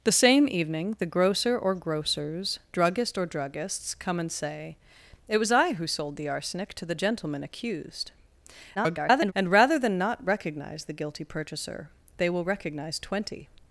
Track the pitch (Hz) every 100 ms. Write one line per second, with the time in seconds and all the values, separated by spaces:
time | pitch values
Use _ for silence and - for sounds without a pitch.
0 | - - 247 277 294 175 156 160 190 220
1 | 175 180 185 196 240 240 190 185 165 151
2 | 151 - 147 165 196 - _ - 175 180
3 | 240 - 175 156 139 151 190 - - -
4 | - 175 165 - 147 151 156 156 - -
5 | - - - 214 214 240 349 190 165 -
6 | 147 147 147 139 - 180 202 - 165 160
7 | 196 226 156 143 143 - 233 170 156 -
8 | - - - _ - - - 190 220 165
9 | 151 269 208 196 185 202 262 320 240 185
10 | 196 240 254 202 165 151 147 156 - 151
11 | 151 - 156 160 151 151 - - 147 -
12 | _ - 175 175 170 202 170 147 156 -
13 | - 196 - - - - -